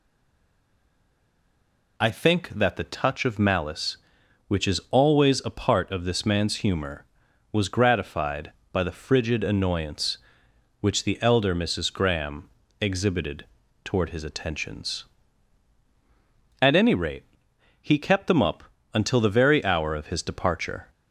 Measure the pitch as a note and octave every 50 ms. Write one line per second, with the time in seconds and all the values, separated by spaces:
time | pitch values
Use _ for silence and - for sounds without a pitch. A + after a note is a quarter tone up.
0 | _ _ _ _ _ _ _ _ _ _ _ _ _ _ _ _ _ _ _ _
1 | _ _ _ _ _ _ _ _ _ _ _ _ _ _ _ _ _ _ _ _
2 | A2 A2+ - - - E3 F3 E3+ F3 - F2+ G#2 G#2 F2+ - - E2+ - - -
3 | - C3 B2+ - - C3 G#2+ - G#2 G2+ F#2+ F2 D2+ D2 D2+ - - - - _
4 | _ _ _ _ _ _ _ _ _ _ G2+ F#2 - G2+ F#2 E2 - _ - B2+
5 | C#3 D3+ D3+ C#3+ C#3+ C#3 C3+ - - A2+ - - - - A#2+ F#2+ F2 - G2 F2+
6 | F2 F2+ F2 - - G#2+ G#2 G2+ G#2+ G#2 - - - G#2 F2+ D#2+ C#2+ C#2 C#2+ -
7 | - _ _ _ _ _ _ _ _ _ - G#2+ G2+ F2+ - A2+ B2 B2 A#2+ G#2
8 | F#2 - - E2+ D2+ D2 D2 D2+ D2+ - _ _ _ _ - F#2+ F2+ F2+ - -
9 | - - C3 C3 A#2 A2+ A#2+ A2+ G2 E2+ G#2 G2 F#2+ F2+ F2 E2 D#2 D2 D2 -
10 | - - - - _ _ _ _ _ _ _ _ _ _ _ _ - G2+ G2 -
11 | - G#2 F#2+ - A#2+ A#2 A#2+ A#2 G2+ G2 F2 F2 E2+ D#2+ - F2+ F2 - - -
12 | G2 F#2+ F2 D#2+ D2 D2 D2 D2+ - - _ _ _ _ _ _ A2 G2+ F#2 F2+
13 | G2 G#2 E2+ F2+ D2+ D2+ D2 - - _ _ _ _ _ _ _ _ - - F#2+
14 | E2+ D#2 D#2+ D#2+ D2+ D2+ - - - E2+ D2+ C#2 - - - - - - - -
15 | - _ _ _ _ _ _ _ _ _ _ _ _ _ _ _ _ _ _ _
16 | _ _ _ _ _ _ _ _ _ _ _ _ C3 C#3 C#3+ F3+ A3 A#3+ F3+ F#2
17 | E2+ D2+ C#2 C2+ _ _ _ _ _ _ _ _ _ _ _ _ _ - D3+ D3
18 | - - F#3+ G3 - - F#3+ D3 G2+ D#2+ - - - - _ _ _ _ - A2+
19 | G#2+ - C3 B2 A2 G#2+ F#2+ A#2+ B2+ C#3+ D3+ D3+ - G2 F2+ E2 D#2 D#2 D#2 D2+
20 | D2+ - F2 D#2+ - - E2 - - F#2 E2 - - - G1+ - - _ _ _
21 | _ _